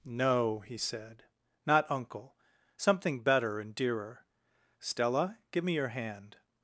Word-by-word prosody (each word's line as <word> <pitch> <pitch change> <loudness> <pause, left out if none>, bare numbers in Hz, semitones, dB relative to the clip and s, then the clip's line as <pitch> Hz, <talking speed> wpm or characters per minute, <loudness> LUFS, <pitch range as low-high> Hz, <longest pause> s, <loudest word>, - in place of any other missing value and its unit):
"No," 120 -3 +2
he 105 +3 -12
said. 110 0 -5 0.4
"Not 155 +1 +6
uncle. 135 -4 -6 0.4
Something 180 -9 +2
better 115 -4 +3
and 110 0 -10
dearer. 115 -2 -3 0.5
Stella, 140 - 0
give 175 -1 0
me 180 -1 +1
your 140 -5 0
hand." 105 -4 -8
125 Hz, 125 wpm, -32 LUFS, 110-145 Hz, 0.5 s, Not